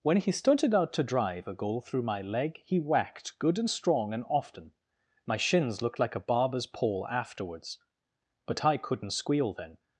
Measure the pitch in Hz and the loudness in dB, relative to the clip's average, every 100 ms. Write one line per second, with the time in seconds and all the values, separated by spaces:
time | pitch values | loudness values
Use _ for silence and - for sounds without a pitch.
0 | 147 196 190 180 - 285 277 208 170 - | 4 4 2 2 4 4 4 4 2 0
1 | 123 127 101 90 104 95 104 117 - 131 | 0 2 0 -2 -8 -4 -2 -2 -2 -2
2 | 117 101 98 113 147 - _ 185 147 143 | -2 -4 -2 -2 -2 -6 _ -2 2 2
3 | 101 - - _ 156 180 226 - - 143 | 2 -8 -16 _ 0 2 -2 0 2 2
4 | 107 110 120 143 - - 85 _ _ _ | 0 -4 -2 -2 -2 -18 -20 _ _ _
5 | _ _ - 110 - 180 131 101 117 - | _ _ -4 -2 2 4 2 0 -2 0
6 | 117 - - 120 131 123 117 - 117 95 | -2 -2 0 2 2 0 -6 -2 -2 0
7 | 98 123 113 - 92 82 - - _ _ | -2 -4 -6 -8 -8 -8 -12 -16 _ _
8 | _ _ _ _ - 147 151 147 - 117 | _ _ _ _ -6 0 0 0 -2 -6
9 | 101 - - 147 120 90 82 80 _ | -4 -6 -2 0 0 -4 -12 -16 _